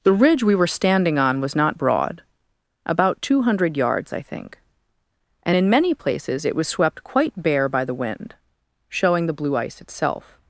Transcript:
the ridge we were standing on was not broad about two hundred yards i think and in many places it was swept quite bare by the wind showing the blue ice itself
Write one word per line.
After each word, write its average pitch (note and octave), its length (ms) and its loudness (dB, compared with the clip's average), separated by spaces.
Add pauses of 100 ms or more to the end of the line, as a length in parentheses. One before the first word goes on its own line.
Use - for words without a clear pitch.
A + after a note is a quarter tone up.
the F#3+ 100 6
ridge C4 280 4
we G#3 140 2
were F3+ 120 2
standing F#3 520 0
on C3+ 220 2
was C3+ 140 -6
not D3+ 240 0
broad B2 460 0 (640)
about F3+ 340 0
two C4+ 220 0
hundred F3+ 340 0
yards A#2+ 360 -2
i - 100 -8
think - 360 -14 (840)
and F3 120 2
in F#3+ 160 2
many D#4 240 2
places C#3+ 500 -4
it - 120 -2
was D#3+ 100 -2
swept - 380 -2
quite C#4 360 -2
bare C#3+ 280 0
by C3 160 -2
the C3 100 -6
wind A#2+ 400 -8 (540)
showing F3 400 0
the D#3+ 60 -4
blue C#3+ 220 -4
ice - 240 -6
itself - 580 -6 (120)